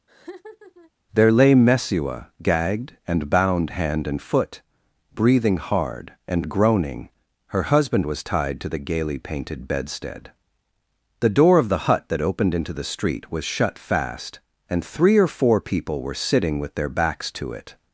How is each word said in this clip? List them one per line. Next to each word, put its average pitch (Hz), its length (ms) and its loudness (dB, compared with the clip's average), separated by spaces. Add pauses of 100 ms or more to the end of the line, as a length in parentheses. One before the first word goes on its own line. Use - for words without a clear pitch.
(1120)
There 113 200 6
lay 135 220 6
Messua, 92 720 2 (120)
gagged, 92 560 -2 (100)
and 80 220 -2
bound 90 420 2
hand 78 360 -4
and 71 160 -4
foot, - 400 -4 (500)
breathing 113 440 2
hard, 71 580 -4 (140)
and 85 200 0
groaning: 87 600 0 (380)
her 92 180 -2
husband 131 420 2
was 76 160 -6
tied 71 380 -4
to 80 80 -8
the 78 100 -4
gaily 76 400 -4
painted 65 480 -8
bedstead. 67 640 -8 (880)
The 117 120 2
door 165 280 6
of 123 100 2
the 95 220 -2
hut - 200 0
that 76 120 -2
opened 92 320 0
into 85 180 -2
the 69 120 -8
street - 480 -4
was 80 120 -6
shut - 320 -2
fast, - 640 -6 (300)
and 87 160 -2
three 196 340 2
or 196 80 4
four 117 340 2
people 78 400 -4
were 67 140 -8
sitting 82 460 0
with 71 160 -8
their 73 120 -2
backs 78 440 -4
to 64 200 -8
it. - 220 -14 (200)